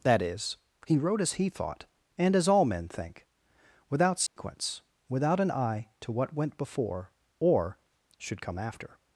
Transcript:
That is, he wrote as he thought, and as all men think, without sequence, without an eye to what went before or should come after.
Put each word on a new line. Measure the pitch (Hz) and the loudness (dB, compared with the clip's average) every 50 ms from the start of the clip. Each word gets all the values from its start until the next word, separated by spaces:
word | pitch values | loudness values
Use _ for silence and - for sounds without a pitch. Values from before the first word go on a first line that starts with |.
| _ | _
That | 135 117 101 | 4 4 4
is, | 92 85 90 107 - - - _ _ _ _ _ - | 4 -2 -4 -6 -8 -10 -10 _ _ _ _ _ -2
he | - 160 | 0 2
wrote | 143 143 175 214 214 | 2 2 0 0 0
as | 180 - - | 0 -2 0
he | - 185 190 | 0 -2 -2
thought, | - - 82 78 - _ - _ _ _ _ _ _ | -2 -4 -6 -6 -6 _ -16 _ _ _ _ _ _
and | - 175 190 190 | 0 2 4 4
as | 190 160 | 4 4
all | 185 196 202 175 | 6 4 4 4
men | 120 95 85 85 | 2 0 -2 -6
think, | 87 - - 85 82 - - _ _ _ _ _ _ _ _ _ _ _ _ _ _ | -8 -8 -8 -10 -10 -12 -18 _ _ _ _ _ _ _ _ _ _ _ _ _ _
without | 139 143 175 185 180 - | 0 2 2 2 2 0
sequence, | - - _ - - - - - - - - - _ _ _ _ _ | -4 -4 _ -8 -10 -10 -8 -8 -8 -8 -8 -10 _ _ _ _ _
without | _ 127 131 143 151 175 185 | _ -2 0 2 2 2 2
an | 196 185 | 0 0
eye | - 135 127 113 110 107 117 _ _ _ | 0 0 0 0 -2 -4 -6 _ _ _
to | - - | -8 -6
what | 113 117 135 - 160 | -2 -2 -2 -2 -2
went | 147 151 147 - | -4 -4 -4 -4
before | - 139 - - - 123 101 92 92 95 - _ _ _ _ _ _ | -8 -10 -6 -4 -4 -2 -2 -4 -6 -8 -12 _ _ _ _ _ _
or | 156 180 160 104 85 85 - _ _ _ _ _ _ _ _ | 4 4 4 4 2 0 -6 _ _ _ _ _ _ _ _
should | _ - - 113 92 | _ -8 -8 -8 -6
come | - - 87 | -6 -6 -6
after. | 90 107 113 - - - - - _ _ _ _ | -6 -6 -8 -10 -12 -16 -18 -18 _ _ _ _